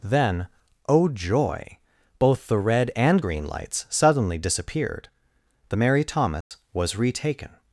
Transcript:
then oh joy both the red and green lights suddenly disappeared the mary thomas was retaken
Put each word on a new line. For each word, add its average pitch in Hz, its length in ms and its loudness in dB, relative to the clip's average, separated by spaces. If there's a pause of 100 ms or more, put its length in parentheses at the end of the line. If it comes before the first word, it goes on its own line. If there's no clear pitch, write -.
then 98 440 0 (420)
oh 160 200 6
joy 101 680 -4 (420)
both 131 300 2
the 107 100 0
red 117 380 0
and 151 260 4
green 80 260 -4
lights - 440 -8
suddenly 127 480 2
disappeared - 720 -6 (580)
the - 80 -4
mary 127 300 2
thomas 98 540 -4 (140)
was 87 240 -2
retaken 123 580 -4 (200)